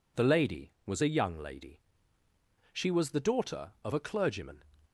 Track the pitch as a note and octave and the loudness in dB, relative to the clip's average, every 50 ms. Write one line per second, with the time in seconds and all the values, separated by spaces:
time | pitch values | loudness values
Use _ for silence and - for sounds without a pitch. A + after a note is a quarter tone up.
0 | _ _ _ - A#2+ C3 D3+ E3+ D3 - F2 C#2 C#2 - _ _ _ - G2 - | _ _ _ 2 4 6 6 4 4 0 -2 -8 -10 -16 _ _ _ -6 0 0
1 | D3 D3+ D#3 D3+ A2+ F2+ E2+ D#2 D2 C#2+ C2+ C2+ C#2 C2 - _ _ _ _ _ | 0 2 2 0 0 0 -2 -8 -10 -10 -10 -12 -14 -18 -20 _ _ _ _ _
2 | _ _ _ _ _ _ _ _ _ _ _ _ _ _ _ - - F#3 F3+ E3+ | _ _ _ _ _ _ _ _ _ _ _ _ _ _ _ -2 0 2 2 2
3 | E3 C#3 - D3 C3+ G#3+ B3 C4 - - - C#2+ C#2+ - - _ - G#2+ C3 D3+ | 2 2 0 2 2 4 2 2 0 -2 -6 -8 -10 -12 -14 _ -4 -2 -2 -2
4 | - - - G#3+ G3 D3+ G2 G2 D2+ C2 C#2 - - - _ _ _ _ | -4 -4 -2 0 0 0 0 -2 -10 -10 -14 -18 -20 -20 _ _ _ _